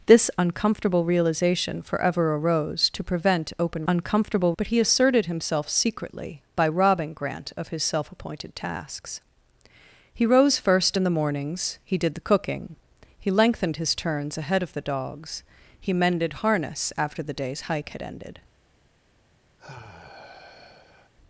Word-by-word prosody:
This 230 0 +9
uncomfortable 180 0 +1
realization 170 - +1
forever 170 -3 0
arose 160 +1 +2
to 195 - -7
prevent 180 -2 0
open 170 -2 -3
uncomfortable, 180 0 +1
but 215 - -3
he 235 0 +2
asserted 250 +1 +5
himself 165 -3 -3
secretly 195 - -2
by 165 -2 +3
robbing 170 -2 +2
Grant 145 -1 -7
of 170 - -8
his 160 -2 -5
self 160 +1 -1
appointed - - -12
tasks. - - -8 0.9
He 235 - +1
rose 260 +2 +6
first 185 0 +3
in 190 - +2
the 180 - +1
mornings, 150 +1 -2
he 185 - -1
did 165 -3 -1
the - - -10
cooking, 200 -3 -1 0.4
he 200 - -3
lengthened 200 -5 +3
his 160 -1 +1
turns 150 -2 -4
ahead 185 +4 -1
of 175 - -9
the 145 - -6
dogs, 145 +3 -7 0.4
he 190 - -3
mended 175 -3 0
harness 180 -9 0
after 150 +2 -3
the 145 -1 -8
day's 135 +1 -6
hike 155 -3 -5
had - - -12
ended. - - -13
170 Hz, 140 wpm, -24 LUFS, 155-190 Hz, 0.9 s, This